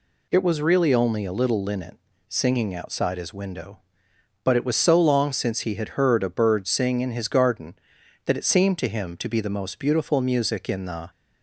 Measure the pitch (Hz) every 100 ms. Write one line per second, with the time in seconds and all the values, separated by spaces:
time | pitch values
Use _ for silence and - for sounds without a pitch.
0 | _ _ _ 180 185 151 156 180 165 123
1 | 120 110 98 98 127 107 98 101 85 -
2 | _ _ _ - 127 127 107 90 - -
3 | 92 90 85 98 98 87 95 101 _ _
4 | _ _ _ _ - 120 123 - - 170
5 | 165 139 143 131 120 113 120 101 107 -
6 | 135 117 95 - 113 107 92 - 127 123
7 | 127 120 107 135 127 113 80 - _ _
8 | _ _ - 131 - 180 190 180 113 110
9 | 90 87 117 113 101 101 95 - 139 156
10 | - 139 127 123 113 104 - 95 92 82
11 | 82 _ _ _